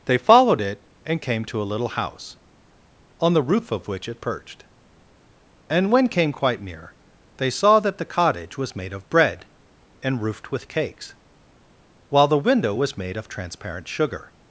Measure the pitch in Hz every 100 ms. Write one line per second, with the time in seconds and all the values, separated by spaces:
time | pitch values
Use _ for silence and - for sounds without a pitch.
0 | - 127 - 233 254 151 98 104 _ _
1 | - 160 - 113 107 110 101 107 120 -
2 | 95 - - - _ _ _ _ _ _
3 | _ _ 165 170 127 117 113 104 - 95
4 | - 117 127 85 - - - _ _ _
5 | _ _ _ _ _ _ _ 165 190 247
6 | 254 180 156 - 131 113 98 85 - _
7 | _ _ _ - 131 - 208 214 202 185
8 | - - 170 95 85 - 131 98 92 98
9 | - 165 139 87 - _ _ _ _ _
10 | 135 127 107 107 - 131 - 160 123 -
11 | - - _ _ _ _ _ _ _ _
12 | _ 143 143 151 175 262 113 104 139 -
13 | 92 101 - - 90 - 101 85 87 -
14 | 156 90 - _ _